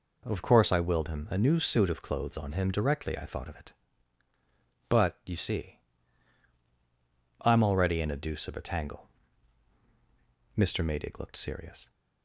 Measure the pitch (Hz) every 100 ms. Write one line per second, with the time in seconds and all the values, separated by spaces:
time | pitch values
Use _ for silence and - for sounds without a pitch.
0 | _ _ 127 101 - 120 104 87 87 85
1 | 78 76 73 95 120 165 - 123 92 82
2 | - 71 71 - 71 82 95 98 120 147
3 | - 73 73 73 65 73 - _ _ _
4 | _ _ _ _ _ _ _ _ _ 117
5 | 90 - - 87 - 92 - _ _ _
6 | _ _ _ _ _ _ _ _ _ _
7 | _ _ _ _ 117 117 107 95 90 82
8 | 78 73 80 78 - 76 - 85 73 -
9 | - _ _ _ _ _ _ _ _ _
10 | _ _ _ _ _ 107 98 - 82 76
11 | 73 - 80 - - - 80 - - _
12 | _ _